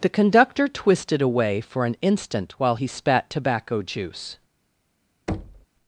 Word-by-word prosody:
The 185 - +2
conductor 235 +8 +5
twisted 180 - +1
away 120 -6 +1
for 125 +2 -4
an 120 0 -2
instant 185 - -2
while 125 -3 +1
he 130 +3 -4
spat 130 0 0
tobacco 120 -7 -3
juice. 90 - -9
130 Hz, 125 wpm, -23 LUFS, 120-190 Hz, -, conductor